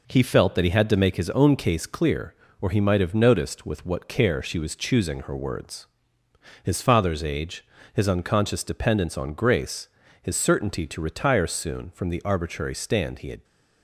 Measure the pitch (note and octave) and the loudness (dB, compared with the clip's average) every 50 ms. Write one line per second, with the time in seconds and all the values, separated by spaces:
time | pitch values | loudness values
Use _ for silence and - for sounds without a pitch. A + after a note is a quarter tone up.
0 | _ _ - C3+ B2 - - B2+ F#2 F#2 - - F2 F2 E2+ A2 A2 A2 G#2+ F#2+ | _ _ 2 2 2 6 6 4 4 6 2 2 0 2 4 2 4 4 4 4
1 | G2 F#2 - - E2+ F#2 - A#2+ C#3+ D3 C#3 C3+ - G#2 E2+ D#2+ - - - - | 4 2 2 0 -4 -2 2 4 6 6 4 4 0 -2 -2 -2 -4 -8 -4 -2
2 | F3 D3+ F2+ B1 G#1+ - _ _ _ _ _ _ - F#2 G#2 G#2+ G2+ G2+ G#2 G#2 | 0 0 0 -2 -6 -10 _ _ _ _ _ _ -4 0 0 2 2 2 2 2
3 | F#2+ E2+ G2 A2 A2+ B2 A#2+ F2 C#2 - - - - - D2+ - - F2 F2 - | 2 0 2 4 6 6 6 4 2 -4 -8 -12 -8 -8 -8 -8 -4 -6 -6 -6
4 | - - - - A#2+ F#2+ D#2 C2+ - - - F2 D2+ D#2+ - - - - C3+ A#2+ | -6 -6 0 0 2 2 2 -2 -4 -4 -4 -4 -4 -4 -6 -8 -2 0 2 2
5 | F#2+ D#2 C#2 C2+ C2+ - C#2 C2+ C2+ C2+ A#1 G1+ G1+ - - - - _ _ _ | 2 0 -4 -8 -8 -8 -8 -6 -6 -6 -6 -8 -10 -14 -16 -18 -18 _ _ _
6 | _ _ _ _ _ _ _ _ _ - - - _ G2+ F2 - - - A#2+ A2+ | _ _ _ _ _ _ _ _ _ -20 -20 -8 _ -4 -4 -2 2 4 4 4
7 | F#2+ F2 D#2+ D2+ E2 D2+ C#2+ D2 D#2+ F2 - - _ _ _ - - - _ - | 4 2 -2 -2 -4 -4 -4 -4 -6 -6 -10 -16 _ _ _ -20 -20 -6 _ 0
8 | G2+ G2+ F#2 F2+ F2 - A2+ G#2 G#2+ - - - - - E2+ _ - A#2+ A2 G#2 | 2 2 0 0 0 0 0 0 0 0 -4 -6 -6 -8 -6 _ 0 2 2 2
9 | F2 D#2+ - - C2+ C#2 D2+ - A2 B2 A2+ D2+ B1+ - - - - _ _ _ | 0 -2 -2 -6 -6 -6 -4 0 2 2 2 2 0 -6 -10 -12 -14 _ _ _
10 | _ _ _ _ _ - F2+ - - - E3+ - - G2+ - - E2 D2 - - | _ _ _ _ _ -4 -4 0 2 2 2 2 0 -4 -4 -4 -6 -6 -6 -6
11 | D#2 D#2 - - - C#3+ C3 G#2 E2 D#2+ - - - D#2+ C2+ B1 B1 F2 _ - | -6 -6 -6 -2 0 2 2 2 2 0 -4 -6 -6 -6 -6 -6 -10 -12 _ -6
12 | F#2+ F2 E2+ E2+ - G2+ G2 F2+ E2+ E2+ - - D#2 C2+ C2+ - - - A#2+ G#2 | -4 -4 -4 -4 -2 -2 0 0 -2 -6 -6 -6 -6 -6 -6 -8 -4 -2 -2 -2
13 | D#2+ B1+ B1+ C2+ - C#2 A#1 G#1+ _ _ _ _ _ _ _ _ | -2 -4 -6 -10 -12 -12 -12 -14 _ _ _ _ _ _ _ _